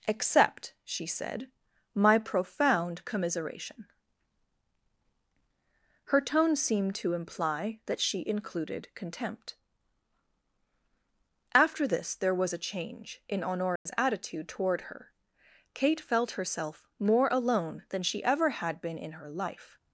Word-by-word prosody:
"Accept," 215 0 +4
she - - -5
said, 260 +2 -2 0.4
"my 210 +2 +7
profound 185 - +1
commiseration." 175 +2 -4 2.2
Her 280 0 +4
tone 315 +2 +3
seemed 210 -9 +2
to 175 - -1
imply 170 +5 -3
that - - -4
she 190 -4 0
included 210 -7 -5
contempt. 175 -3 -8 2.0
After 310 -1 +6
this, - - -1
there 185 -1 +1
was 185 -1 0
a 170 0 -7
change 215 +6 -7
in 195 -5 -3
Honora's 185 -1 -2
attitude 205 -10 -1
toward 185 -3 -1
her. - - -15 0.6
Kate 305 +4 +2
felt 235 -5 0
herself 160 -5 -4
more 225 +6 +4
alone 240 -9 0
than 190 -1 -3
she 180 +4 -1
ever 300 +5 +3
had 165 - -4
been 165 -1 -6
in 155 - -10
her 150 -1 -14
life. 185 +6 -8
200 Hz, 115 wpm, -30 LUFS, 175-240 Hz, 2.2 s, my